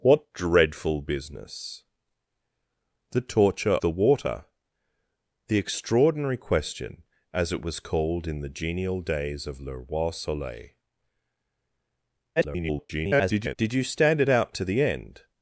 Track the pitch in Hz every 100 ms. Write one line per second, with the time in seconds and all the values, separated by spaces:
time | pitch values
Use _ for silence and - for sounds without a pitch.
0 | 123 151 _ - 87 85 78 78 80 76
1 | 71 71 69 53 50 - - - _ _
2 | _ _ _ _ _ _ _ _ _ _
3 | _ 123 - 113 101 - 107 95 85 85
4 | 110 139 - 53 - _ _ _ _ _
5 | _ _ _ _ - 107 - - - 113
6 | 151 151 143 127 - 85 - - 58 -
7 | _ _ _ 90 85 82 82 - - 82
8 | 78 85 80 76 71 67 82 87 95 92
9 | 82 76 73 73 73 67 67 65 62 78
10 | 82 - - 76 65 58 - _ _ _
11 | _ _ _ _ _ _ _ _ _ _
12 | _ _ _ 160 73 85 82 73 - 76
13 | 82 139 95 104 104 - 110 131 127 -
14 | 156 160 135 123 - - 92 107 143 69
15 | 53 - _ _